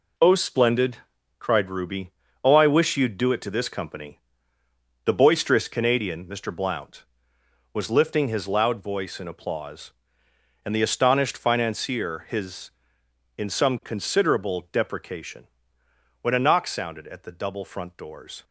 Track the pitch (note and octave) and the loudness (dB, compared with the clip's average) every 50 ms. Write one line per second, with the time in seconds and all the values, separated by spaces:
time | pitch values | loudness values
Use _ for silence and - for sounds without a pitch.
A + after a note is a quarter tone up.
0 | _ _ _ _ E3 F3+ F#3+ F3+ - - _ C3+ B2 A#2 A#2 A#2+ B2+ B2+ A#2+ - | _ _ _ _ 6 6 6 4 0 -2 _ 4 4 4 4 2 0 -2 -2 -10
1 | - _ _ _ _ _ _ _ - - A#2 G#2+ G2 F#2 F#2 F#2 F2+ E2+ F#2+ F#2+ | -20 _ _ _ _ _ _ _ -2 2 2 2 2 0 -4 -6 -6 -4 -6 -8
2 | F#2+ F2+ _ _ _ _ _ _ - C3 C#3+ D3+ D#3 D3+ C#3+ D#3+ D#3+ - - C#3+ | -8 -10 _ _ _ _ _ _ 4 6 6 8 6 6 4 4 2 2 0 0
3 | C3 A#2+ G2+ F#2 B2 B2+ B2+ - - G2+ F#2+ A2+ B2 - - - E2+ D2+ - D#2 | 0 -2 0 -2 0 0 0 -2 -4 -4 -4 -4 -4 -4 -6 -8 -8 -8 -10 -12
4 | D2+ D2 D2 _ _ _ _ _ _ _ _ _ _ _ _ _ _ _ _ _ | -14 -14 -16 _ _ _ _ _ _ _ _ _ _ _ _ _ _ _ _ _
5 | _ - G#2 F2+ C3 D3+ E3+ D#3 - - C3 A2+ - - - B2 A2+ A#2 B2 B2 | _ -2 4 6 6 6 6 4 2 2 2 2 2 0 -4 -2 0 0 0 0
6 | A2 F#2 E2 E2 F2 E2+ G2 F#2+ - - F2 F2 F#2+ F#2 F2 D2 C2+ _ - - | -2 -6 -8 -8 -10 -12 -12 -10 -10 -10 -6 -4 -2 -2 -2 -4 -8 _ -20 -20
7 | _ _ _ _ _ _ _ _ _ _ _ _ _ _ _ A2 G2 - A2+ C3+ | _ _ _ _ _ _ _ _ _ _ _ _ _ _ _ -6 -4 2 4 2
8 | D#3 D#3 - D3+ C#3+ A#2+ A2 G#2 F2+ G2 G2 G#2 A2 A#2+ A#2+ G#2 F2 G#2 G2+ G2 | 2 4 0 -2 0 0 -2 -4 -2 0 0 2 2 2 0 -2 -6 -6 -6 -6
9 | G2 F2 - - F#2 E2+ E2 _ - F#2+ E2 D2+ D2+ D2 D2+ D2+ - - _ _ | -6 -8 -10 -10 -10 -12 -12 _ -8 -8 -8 -6 -8 -12 -14 -16 -20 -20 _ _
10 | _ _ _ _ _ _ _ _ _ _ _ _ _ G2+ G#2+ A2 A2 - - - | _ _ _ _ _ _ _ _ _ _ _ _ _ -4 0 0 0 0 2 2
11 | C3+ B2+ C3+ C#3 C#3 - - - - A#2+ A#2 A#2+ A#2 A2+ G#2+ - - - B2+ A#2 | 4 4 4 4 0 -2 -4 -2 0 0 2 2 0 -2 -2 -4 -6 -6 -4 -4
12 | G2 E2+ E2 D#2+ - - - A2 F#2+ F#2 F2+ - - - _ _ _ _ _ _ | -4 -4 -6 -8 -10 -6 -6 -6 -6 -6 -12 -16 -18 -20 _ _ _ _ _ _
13 | _ _ _ _ _ _ _ - G#2+ G2+ - - C#3+ C3+ B2+ A#2+ _ - A2+ G#2 | _ _ _ _ _ _ _ -8 -8 -6 0 0 2 2 2 -2 _ -8 -8 -8
14 | - - - G3 F#3+ E3 C3+ G#2+ F#2 G#2 F#2 F2+ F2 _ - A#2 A2 - - - | -6 -2 0 2 2 2 2 0 0 -2 -4 -4 -6 _ -2 -2 -2 -2 -4 -10
15 | - - F#2 E2+ D#2+ - - A#1 - _ _ _ _ _ _ _ _ _ _ _ | -8 -8 -10 -10 -10 -14 -16 -16 -20 _ _ _ _ _ _ _ _ _ _ _
16 | _ _ _ _ - A#2+ B2 B2 B2+ D3 E3 F3+ - - - - F#2 E2+ D#2+ D#2+ | _ _ _ _ -2 0 0 2 4 4 4 2 0 -4 -8 -6 -8 -8 -10 -12
17 | D2+ D2+ F#2 F2+ _ - E2+ F2 G#2 G2 F#2+ G2 F#2 - - G2 F2 F2 _ - | -14 -16 -16 -14 _ -16 -10 _ -6 -6 -6 -8 -12 -10 -8 -10 -10 -10 _ -14
18 | E2+ D#2 D2+ C#2+ C2 C2 - - _ _ | -14 -14 -14 -16 -16 -18 -18 -20 _ _